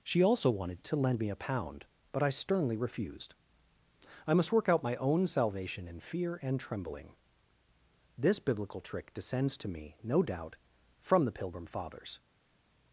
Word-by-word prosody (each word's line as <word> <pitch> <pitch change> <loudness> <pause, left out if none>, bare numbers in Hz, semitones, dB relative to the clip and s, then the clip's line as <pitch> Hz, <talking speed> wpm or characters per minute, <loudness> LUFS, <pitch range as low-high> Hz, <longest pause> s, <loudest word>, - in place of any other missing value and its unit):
She 180 - +4
also 200 - +6
wanted 90 -6 -3
to - - -2
lend 130 -5 +1
me 110 -2 -1
a 100 - -5
pound. 95 - -5 0.3
But 135 - -1
I 145 - +4
sternly 140 - +1
refused. 125 +1 -6 0.9
I 155 - +2
must 175 0 +6
work 225 -2 +4
out 170 -3 +5
my 120 +1 -1
own 155 +8 +3
salvation 100 - 0
in 85 -1 -13
fear 175 - -4
and 135 -4 -2
trembling. 110 -8 -9 1.0
(This 185 - +4
Biblical 105 -7 -3
trick - - -10
descends 135 +2 +2
to 105 - -7
me, 75 -3 -11
no 150 +12 +3
doubt, 85 -5 -7 0.5
from - - +5
the - - -2
Pilgrim - - -8
Fathers.) - - -9
130 Hz, 165 wpm, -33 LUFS, 100-160 Hz, 1.0 s, also